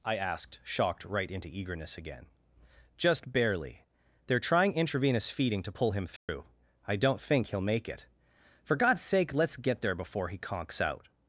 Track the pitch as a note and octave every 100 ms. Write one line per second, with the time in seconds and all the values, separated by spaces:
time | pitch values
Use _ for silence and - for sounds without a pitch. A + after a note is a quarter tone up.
0 | A2+ G#2+ F#2+ E2 - - - - G2 E2+
1 | F2+ G2+ F#2+ F#2 E2+ F2+ F#2 E2+ D#2 -
2 | D#2 C2 - _ _ _ - - - -
3 | F3 D#3+ C3 B2+ A#2 F#2 C#2 A#1+ _ _
4 | _ _ - B2 - E3+ G3 D#3+ D#3+ C#3
5 | C3+ A#2 - - B2+ G2+ F#2 - A#2 G2+
6 | F2 - - C#2+ - _ _ _ - G2+
7 | C3 A2+ - C#3+ G#2+ G2 G2 A2+ - -
8 | - _ _ _ _ _ - C#3+ B3 G#3
9 | - F#3+ E3 C#3 D#3+ - B2+ B2 G#2+ F2
10 | F2+ G#2 F2 F#2 - F#2 E2 - D#2+ C2+
11 | - _